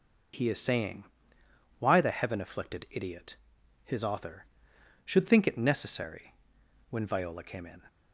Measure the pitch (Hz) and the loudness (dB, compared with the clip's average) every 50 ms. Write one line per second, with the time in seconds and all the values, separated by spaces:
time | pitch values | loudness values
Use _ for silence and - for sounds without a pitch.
0 | _ _ _ _ _ _ - - 123 117 101 - - - 127 120 107 95 90 101 | _ _ _ _ _ _ -4 -2 0 0 0 0 2 2 2 2 0 -2 -6 -10
1 | 98 - _ _ _ _ _ _ - _ - _ _ _ _ _ 120 127 160 180 | -16 -20 _ _ _ _ _ _ -20 _ -20 _ _ _ _ _ 4 6 6 6
2 | 160 117 - - - 117 113 101 90 - - 104 92 - - 87 - - - 110 | 6 2 0 0 -2 -2 -2 -4 -4 -6 -6 -8 -8 -6 -8 -10 -10 -8 -8 -6
3 | 101 92 85 87 - - - - - - _ _ _ _ _ _ _ - 135 107 | -6 -6 -8 -10 -12 -14 -14 -14 -20 -20 _ _ _ _ _ _ _ -6 -4 -4
4 | 110 104 104 101 - 85 80 - - - _ - - _ _ - - - - _ | -2 -4 -4 -4 -8 -14 -14 -14 -20 -20 _ -20 -20 _ _ -20 -20 -20 -20 _
5 | _ - - 190 185 - 233 220 - - - 123 117 139 143 - - - - - | _ 4 4 4 6 8 6 6 6 4 0 2 2 2 2 2 -2 -4 -4 -6
6 | 87 80 82 - - - _ _ _ _ _ _ _ _ _ - - _ - 113 | -6 -8 -10 -16 -18 -20 _ _ _ _ _ _ _ _ _ -20 -14 _ -4 -4
7 | 110 98 107 95 90 85 82 87 85 - - 95 87 85 80 87 - - _ _ | -2 0 -2 -2 -2 -4 -8 -10 -12 -10 -12 -12 -12 -12 -16 -20 -20 -20 _ _
8 | _ _ | _ _